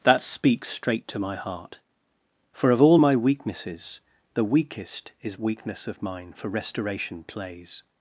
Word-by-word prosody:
That - - +7
speaks 245 -4 +1
straight 115 -2 -3
to - - -6
my 100 0 -4
heart; - - -10 0.7
for 130 - +3
of 120 +2 +4
all 160 +4 +10
my 145 -4 +7
weaknesses 115 -9 -3 0.3
the 115 - +1
weakest 125 - -2
is 100 -3 -7
weakness 110 0 -5
of - - -9
mine 90 -3 -9
for - - -9
Restoration 100 -5 -5
plays. 90 -3 -11
110 Hz, 150 wpm, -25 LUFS, 95-135 Hz, 0.7 s, all